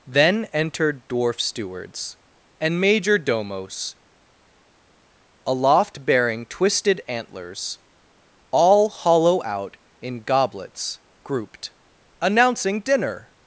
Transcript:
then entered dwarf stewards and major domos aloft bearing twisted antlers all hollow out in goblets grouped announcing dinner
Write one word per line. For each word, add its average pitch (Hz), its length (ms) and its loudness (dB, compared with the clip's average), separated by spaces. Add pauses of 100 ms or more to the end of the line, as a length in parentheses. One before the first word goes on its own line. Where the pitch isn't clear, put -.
then 165 460 2
entered 151 540 -2
dwarf 120 340 -2
stewards 92 760 -8 (440)
and 165 200 -2
major 208 380 2
domos 101 800 -6 (1500)
aloft 135 600 2
bearing 120 400 2
twisted 196 640 0
antlers 98 680 -10 (760)
all 190 360 6
hollow 170 560 4
out 101 320 -8 (240)
in 123 220 -8
goblets 110 760 -2 (240)
grouped - 480 -8 (500)
announcing 214 580 2
dinner 190 500 -2 (160)